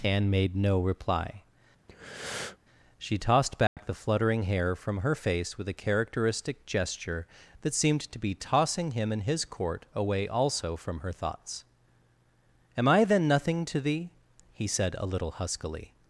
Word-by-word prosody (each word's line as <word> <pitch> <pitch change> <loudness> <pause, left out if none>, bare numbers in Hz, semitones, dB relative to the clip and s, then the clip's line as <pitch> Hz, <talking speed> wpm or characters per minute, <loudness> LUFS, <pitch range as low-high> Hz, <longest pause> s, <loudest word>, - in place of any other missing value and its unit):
Anne 100 0 +3
made 95 -1 +2
no 100 -1 +3
reply. 90 +1 -2 1.6
She - - -2
tossed - - +4
back - - +1
the - - -4
fluttering 110 +1 +2
hair 90 -2 +1
from 100 +1 -4
her 150 +11 +1
face 85 - -2
with - - -7
a 100 - -3
characteristic 115 +2 -1
gesture 85 0 -3 0.4
that 155 -2 -1
seemed 150 -1 +4
to 120 - -10
be 105 -4 -2
tossing 150 - +2
him 110 -2 -1
and 110 -1 -2
his 155 +9 0
court - - -5
away 100 -1 0
also 115 - 0
from 80 0 -7
her - - -5
thoughts. 65 0 -7 1.1
Am 120 +2 +3
I 200 +10 +9
then 205 -7 +5
nothing 165 +4 +2
to 150 -2 -2
thee?'' 155 +5 -1 0.4
he 105 - -4
said 100 -3 +1
a 100 - -3
little 90 -3 -3
huskily. - - -6
105 Hz, 155 wpm, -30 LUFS, 95-140 Hz, 1.6 s, I